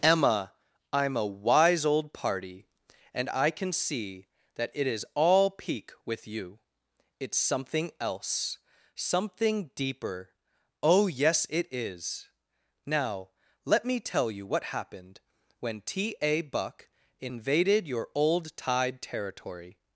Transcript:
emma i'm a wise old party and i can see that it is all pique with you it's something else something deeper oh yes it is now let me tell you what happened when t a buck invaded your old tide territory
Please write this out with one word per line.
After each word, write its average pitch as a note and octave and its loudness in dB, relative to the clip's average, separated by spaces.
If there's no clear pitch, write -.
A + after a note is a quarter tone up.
emma C3+ 4
i'm C#3 0
a A2 2
wise C#3 4
old D3+ 2
party F#2+ -4
and B2+ -4
i C#3+ 2
can F#3 -4
see G2+ -6
that A#2+ -4
it C#3+ 0
is A2 -2
all F#3 6
pique - -6
with A2+ -6
you G#2+ -8
it's C3 -6
something D#3 -2
else - -4
something G#3 0
deeper A2 -4
oh F#3+ 6
yes D3+ 0
it E3 -2
is G2+ -8
now A#2+ -4
let G#3 2
me B3 -2
tell C3 0
you G2 -8
what B2+ -2
happened G2 -8
when A2 -6
t G3+ -4
a D3+ 0
buck A#2+ -6
invaded D3 0
your A#2+ -4
old D#3+ 2
tide B2+ -2
territory F#2+ -8